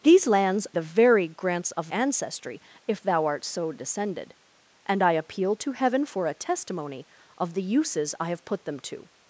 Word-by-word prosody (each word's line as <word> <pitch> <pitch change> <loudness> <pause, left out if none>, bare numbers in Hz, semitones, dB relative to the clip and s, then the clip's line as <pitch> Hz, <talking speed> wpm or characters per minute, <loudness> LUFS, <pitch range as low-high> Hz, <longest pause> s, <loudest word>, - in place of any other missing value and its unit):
These 335 +2 +9
lands 195 -1 +3
the 170 - -1
very 195 +3 +6
grants 175 +2 -2
of 165 -1 -6
ancestry, 250 - -2 0.3
if 215 -4 -2
thou 170 -5 +2
art 145 -1 -2
so 165 -2 -3
descended; 195 +8 -5 0.5
and 195 -1 +2
I 175 -2 +6
appeal 185 +5 -1
to 280 +6 -4
Heaven 260 +2 +2
for 190 - -3
a 150 - -1
testimony 165 - -6 0.3
of 170 -1 -4
the 195 - -2
uses 220 - 0
I 165 +1 -3
have 175 -1 -6
put 200 -3 -5
them 150 -3 -7
to. - - -11
190 Hz, 180 wpm, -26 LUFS, 165-225 Hz, 0.5 s, These